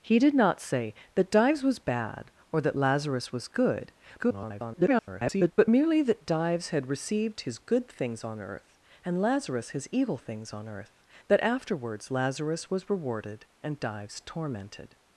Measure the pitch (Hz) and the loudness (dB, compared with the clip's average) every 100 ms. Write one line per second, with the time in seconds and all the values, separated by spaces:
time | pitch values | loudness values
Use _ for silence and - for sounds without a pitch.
0 | - 226 285 285 196 - - 127 113 - | 4 6 6 6 4 4 -2 -2 -2 -10
1 | - - 185 214 247 302 269 247 - 120 | -4 0 4 4 4 4 0 0 -2 -2
2 | 110 - - _ _ 160 143 139 135 139 | -2 -8 -16 _ _ 0 0 2 2 2
3 | 147 127 - 123 - - 247 110 - _ | 0 -4 -4 -8 -6 0 2 0 -6 _
4 | - - 240 202 110 104 117 113 175 247 | -20 -2 -2 -2 -8 -8 -8 0 2 2
5 | - 92 117 196 170 - 220 240 320 311 | 0 -4 -2 2 2 4 6 6 4 2
6 | 262 208 - 160 170 170 - 151 127 139 | 2 -2 0 0 0 -2 -2 -4 -2 -6
7 | - 214 226 - - 113 - 240 247 - | -2 -2 -2 -6 -8 -10 0 0 0 -6
8 | 123 113 113 110 98 101 _ _ _ - | -6 -4 -8 -10 -10 -12 _ _ _ -12
9 | 180 175 208 277 - 123 113 143 - 247 | -4 0 0 0 -2 -6 -4 -8 -4 -2
10 | 254 143 - 110 110 104 110 104 - _ | -2 -4 -6 -10 -10 -12 -10 -12 -14 _
11 | _ - - 208 220 247 - 160 120 107 | _ -20 2 2 4 -2 -4 -4 -4 -8
12 | - 131 131 135 151 160 - 190 - 202 | -4 0 0 -2 -4 -4 -4 -6 -2 -4
13 | 139 110 104 107 - _ 147 143 120 107 | -2 -4 -6 -14 -18 _ -8 -4 -6 -6
14 | 104 - - 170 156 110 101 - - _ | -10 -14 -10 -8 -6 -6 -10 -14 -18 _
15 | _ | _